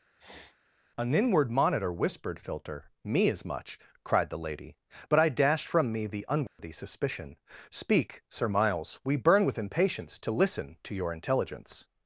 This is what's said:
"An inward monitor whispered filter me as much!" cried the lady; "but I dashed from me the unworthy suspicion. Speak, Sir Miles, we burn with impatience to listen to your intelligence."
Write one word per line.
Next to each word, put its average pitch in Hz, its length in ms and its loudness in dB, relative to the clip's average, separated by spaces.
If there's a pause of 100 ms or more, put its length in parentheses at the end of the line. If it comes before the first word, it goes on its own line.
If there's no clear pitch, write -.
(960)
"An 120 160 -2
inward 170 380 4
monitor 123 420 2
whispered 95 460 -2
filter 76 540 -8 (100)
me 147 260 2
as 98 160 -2
much!" - 360 -8 (240)
cried 87 260 2
the 80 80 -6
lady; 78 380 -8 (320)
"but 151 100 6
I 160 100 6
dashed 143 380 2
from 147 260 2
me 110 160 -2
the 104 220 -6
unworthy 131 460 -2
suspicion. - 640 -6 (320)
Speak, - 580 0
Sir 113 220 -2
Miles, 98 520 0
we 139 140 0
burn 180 300 4
with 120 120 0
impatience 107 600 -2
to - 140 -4
listen 110 520 0
to - 100 -8
your 87 200 -2
intelligence." 82 760 -4 (180)